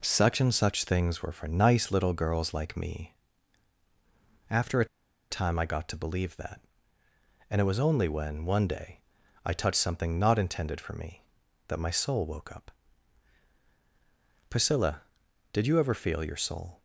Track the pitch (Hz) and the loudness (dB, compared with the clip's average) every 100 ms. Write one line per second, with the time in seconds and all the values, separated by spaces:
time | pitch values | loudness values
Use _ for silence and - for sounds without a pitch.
0 | - - 107 - 131 - 104 - - 90 | 0 4 4 4 2 4 2 0 0 2
1 | 87 82 82 - 76 85 113 120 - 95 | 2 -2 -8 -8 -4 4 6 6 2 2
2 | 92 85 80 82 80 80 78 - 85 80 | 2 0 0 0 -2 -4 -6 -6 -8 -8
3 | 80 _ _ _ _ _ _ _ _ _ | -14 _ _ _ _ _ _ _ _ _
4 | _ _ _ _ _ 113 117 127 113 _ | _ _ _ _ _ -2 0 0 0 _
5 | _ _ _ - 90 85 82 76 - 78 | _ _ _ -2 0 0 0 -2 -6 -8
6 | 80 92 92 - - - _ _ _ _ | -4 -2 -4 -6 -14 -14 _ _ _ _
7 | _ _ _ _ _ 104 98 101 151 147 | _ _ _ _ _ 2 2 2 2 2
8 | 87 76 76 76 82 101 98 - - - | 2 0 -4 -4 0 2 2 -2 -8 -16
9 | _ _ _ _ - 85 104 - 92 90 | _ _ _ _ -4 0 0 2 0 -2
10 | 85 82 107 110 92 - 78 76 - 78 | -2 2 2 2 0 -2 -6 -6 -8 -12
11 | 82 - _ _ _ _ - 80 82 - | -12 -16 _ _ _ _ -8 -4 -2 -2
12 | - 127 80 76 - - - _ _ _ | -2 -2 -4 -8 -12 -18 -20 _ _ _
13 | _ _ _ _ _ _ _ _ _ _ | _ _ _ _ _ _ _ _ _ _
14 | _ _ _ _ _ 120 - 143 85 73 | _ _ _ _ _ 0 2 2 2 -2
15 | _ _ _ _ _ 107 113 165 139 110 | _ _ _ _ _ -2 2 2 2 0
16 | 85 78 78 78 - 85 87 - | -2 -2 -4 -4 -4 -4 -10 -14